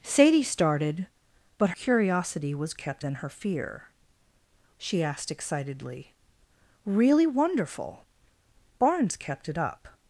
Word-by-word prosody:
Sadie 300 +1 +7
started, 155 - 0 0.5
but 205 -3 +3
curiosity 180 - 0
was 155 +2 -5
kept 145 0 -8
than 140 -2 -6
her 145 -1 -9
fear?" 205 +5 -7 0.9
"She 185 -6 -2
asked, 145 0 -4
excitedly. 140 -4 -8 0.7
"Really 260 +11 +5
wonderful!" 310 +4 -2 0.7
Barnes 260 - +3
kept 140 +2 -9
it 160 +2 -5
up. 165 - -4
175 Hz, 105 wpm, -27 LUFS, 150-245 Hz, 0.9 s, Sadie